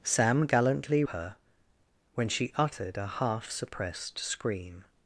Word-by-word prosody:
Sam 135 +7 +5
gallantly 135 +3 +4
her, 85 -6 -8 0.8
when 120 -2 0
she 120 +4 0
uttered 150 -11 -1
a 100 -1 -4
half 110 -1 -2
suppressed - - -5
scream. 90 -4 -4
115 Hz, 120 wpm, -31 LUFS, 100-135 Hz, 0.8 s, Sam